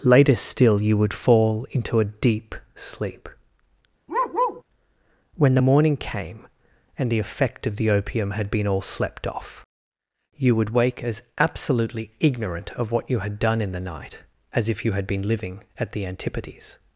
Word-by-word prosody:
Later 135 +1 +8
still 110 -4 +5
you 105 0 +3
would 105 -1 +2
fall 110 0 +3
into 115 -3 0
a 110 - +3
deep 110 +1 -1 0.2
sleep. - - -4 2.1
When 140 -6 +5
the 130 - +5
morning 145 +3 +5
came, - - -8 0.5
and 125 - -1
the 115 -1 +1
effect 105 - -2
of 105 - -2
the 110 0 0
opium 100 0 0
had 105 -1 -4
been 105 -2 -1
all 95 -1 0
slept - - -3
off, - - -9 0.7
you 125 -4 +3
would 110 -1 0
wake 120 +1 +1
as 120 0 -3
absolutely 115 -7 0
ignorant 110 - -1
of 120 -2 -4
what 120 +2 -2
you 125 -3 +1
had 105 +1 -6
done 115 0 +1
in 100 -3 -3
the 90 - -6
night 90 -5 -10 0.3
as 115 -2 +1
if 115 -1 -2
you 115 - +1
had 100 0 -3
been 100 0 -3
living 105 -3 -3 0.2
at - - -4
the 100 -2 -5
Antipodes. 90 0 -7
110 Hz, 165 wpm, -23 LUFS, 105-120 Hz, 2.1 s, Later